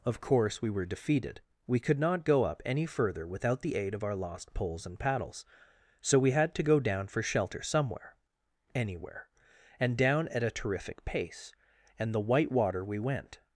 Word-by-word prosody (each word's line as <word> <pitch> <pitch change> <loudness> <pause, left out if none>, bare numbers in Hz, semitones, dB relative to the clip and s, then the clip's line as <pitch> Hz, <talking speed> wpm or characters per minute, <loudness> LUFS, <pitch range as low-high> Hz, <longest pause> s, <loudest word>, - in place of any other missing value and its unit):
Of 120 -2 -2
course 110 -6 +2
we 115 - -1
were 100 -3 -2
defeated, 145 - -2 0.3
we 125 +1 +3
could 150 +3 +2
not 170 +2 +1
go 145 -3 +6
up - - -3
any 140 +6 0
further 90 - -2
without 120 +8 -1
the 160 -5 -3
aid 100 0 -2
of 105 0 -6
our 105 0 -2
lost 90 -3 -8
poles 80 0 -5
and 90 -1 -12
paddles, 135 -2 -2 0.6
so 140 - +6
we 130 0 +6
had 155 +4 +3
to 180 - 0
go 155 -1 +6
down 100 -6 -1
for - - -2
shelter - - -1
somewhere, 150 -7 -1 0.6
anywhere, 100 -9 -5 0.5
and 125 -1 +1
down 140 +5 +4
at 120 -1 -2
a 115 - +1
terrific - - -6
pace - - -6 0.5
and 110 0 -2
the - - +3
white 125 +9 +3
water 95 -8 +2
we 105 +1 -5
went. 130 +5 -4
120 Hz, 190 wpm, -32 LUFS, 105-140 Hz, 0.6 s, go